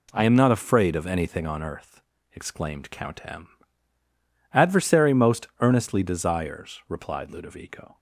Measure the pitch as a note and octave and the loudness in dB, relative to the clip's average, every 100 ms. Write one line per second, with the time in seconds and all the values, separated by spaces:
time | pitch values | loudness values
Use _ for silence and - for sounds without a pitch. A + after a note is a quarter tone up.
0 | _ G#2 A2 B2 C3 A2+ - A#2+ F#2 D#2+ | _ 0 4 4 4 2 2 2 2 -2
1 | E2+ F#2 E2 F2+ D#2+ D2+ D#2 C#2+ _ _ | -4 -4 -2 -4 -6 -8 -8 -12 _ _
2 | _ _ _ - - - D#2 C#2+ - - | _ _ _ -16 -16 -8 -8 -8 -14 -12
3 | - - - E2 - _ _ _ _ _ | -12 -12 -16 -16 -18 _ _ _ _ _
4 | _ _ _ _ _ C3+ F3 F#3+ - E3 | _ _ _ _ _ 2 4 2 4 4
5 | D3+ C3 A#2 A#2 - _ A#2+ B2 - G2+ | 6 6 4 2 -6 _ 2 2 0 -4
6 | F2+ F2 - F#2 D#2 D2+ - - _ D#2+ | -2 -2 -2 -2 -6 -12 -18 -20 _ -12
7 | - C#2+ C#2+ D#2 D2+ - - - - _ | -8 -10 -10 -14 -16 -18 -18 -20 -20 _